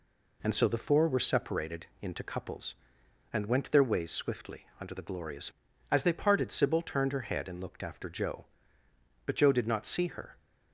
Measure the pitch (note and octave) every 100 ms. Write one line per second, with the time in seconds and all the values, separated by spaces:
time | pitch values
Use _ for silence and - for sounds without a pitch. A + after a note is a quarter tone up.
0 | _ _ _ _ G#2+ - A2 A2+ - D3
1 | D#3+ C3 - B2 - F2+ D#2 E2+ - _
2 | G2 F2 - - - - - - _ _
3 | _ _ _ A2 G2+ B2 - D3 C3 G2
4 | E2 - - A2 - - - - F#2+ -
5 | - F2+ D#2+ C#2+ - _ _ _ _ C#3
6 | F3+ E3 G#3 G3 A2+ - C3+ D#3+ - C#3
7 | C3+ C3+ A#2 D#2 - F2+ F2+ - F2 -
8 | F2+ F2+ F#2+ - - _ _ _ _ _
9 | _ _ - - D3 B2 A2 A2 - -
10 | F3 - - - _ _ _